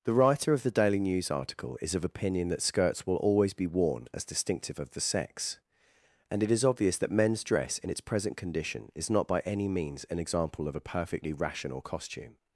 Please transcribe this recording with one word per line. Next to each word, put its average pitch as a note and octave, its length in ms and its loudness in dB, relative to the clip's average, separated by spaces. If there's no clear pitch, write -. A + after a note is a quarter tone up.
The A2+ 100 0
writer C3+ 380 6
of C#3 120 2
the B2 80 0
Daily G#2 280 4
News F#2 300 0
article C2 500 -4
is D#2+ 140 -4
of F2 100 0
opinion F2+ 440 -2
that E2+ 160 -2
skirts - 420 0
will F#2 120 0
always G2+ 360 4
be F#2 140 -2
worn D#2 480 2
as - 100 -6
distinctive - 540 -4
of C#2+ 120 -6
the - 100 -8
sex, - 580 -4
and G2+ 100 0
it G#2+ 80 2
is A#2 160 4
obvious A2+ 320 4
that - 140 -2
men's A2 320 2
dress, D2 340 0
in - 140 -6
its - 100 -4
present G#2 340 -2
condition, F2 600 -6
is E2+ 160 -4
not G#2 160 4
by F2+ 140 2
any G2+ 260 -2
means D#2 380 -2
an E2+ 120 -6
example E2 500 -2
of C#2+ 80 -6
a D2 60 -6
perfectly E2 520 -4
rational C#2+ 480 -6
costume. - 560 -10